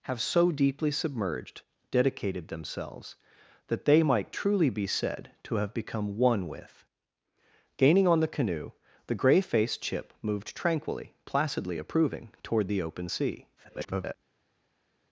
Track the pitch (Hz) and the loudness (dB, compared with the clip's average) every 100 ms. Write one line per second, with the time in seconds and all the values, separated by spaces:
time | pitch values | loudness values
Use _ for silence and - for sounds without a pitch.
0 | - 123 - 170 175 143 139 135 151 143 | -6 -6 0 4 4 4 2 2 -2 -2
1 | 160 131 95 67 - - _ _ _ 123 | -4 -2 -2 -2 -6 -18 _ _ _ 2
2 | 131 - 101 90 80 80 80 - 80 - | 2 0 -4 -4 -6 -8 -8 -8 -8 -10
3 | - - _ _ - _ _ 113 - 156 | -16 -20 _ _ -20 _ _ -2 6 6
4 | 156 117 95 - 202 202 147 104 95 - | 6 2 0 -4 0 2 2 0 -4 -2
5 | 98 - - _ - 110 104 117 - 110 | -4 -4 -10 _ -4 -2 -2 -4 -4 -4
6 | 104 101 123 110 87 76 - - _ _ | -4 2 2 2 -2 -8 -14 -20 _ _
7 | _ _ _ _ _ _ _ - 139 185 | _ _ _ _ _ _ _ 4 6 6
8 | 185 165 156 - 110 80 71 _ _ _ | 6 4 2 0 -2 -2 -6 _ _ _
9 | - 110 131 170 185 113 113 - - - | -6 0 4 4 4 0 0 -2 -4 -6
10 | - - 107 104 - - 175 165 - 64 | -8 -8 -4 -4 -6 -4 -2 0 -2 -6
11 | - _ - 139 151 - 92 85 78 160 | -8 _ -4 -2 -2 -4 -4 -6 -2 0
12 | 156 76 - _ - 110 95 101 82 - | 0 -2 -12 _ -2 -2 0 -2 -2 -4
13 | 90 - 135 - - _ - - - 95 | -8 -2 -4 -4 -14 _ -14 -12 -6 -4
14 | - - _ _ _ _ _ _ _ _ | -4 -10 _ _ _ _ _ _ _ _
15 | _ | _